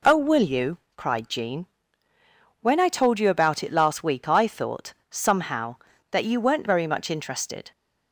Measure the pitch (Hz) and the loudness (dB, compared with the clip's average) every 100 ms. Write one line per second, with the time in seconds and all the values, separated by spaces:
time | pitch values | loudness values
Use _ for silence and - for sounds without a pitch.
0 | 269 311 285 311 180 131 127 170 _ - | 6 4 4 2 4 0 -2 -6 _ -8
1 | 143 117 113 - 117 139 180 _ _ _ | -4 -4 -4 -6 -6 -8 -10 _ _ _
2 | _ _ _ _ _ _ 226 302 359 - | _ _ _ _ _ _ 0 2 0 2
3 | 254 214 208 175 160 147 147 160 156 - | 2 4 2 4 2 0 -4 2 2 0
4 | 160 131 - 175 226 - 117 117 - _ | -4 -4 0 0 0 -4 -8 -8 -12 _
5 | _ - - 196 165 123 117 120 _ _ | _ -4 0 0 -2 -6 -8 -12 _ _
6 | _ 190 220 240 233 302 - 180 160 151 | _ -4 -2 0 0 0 0 0 0 -4
7 | - 156 - 131 - - - _ _ _ | -4 -8 -6 -8 -8 -10 -14 _ _ _
8 | _ | _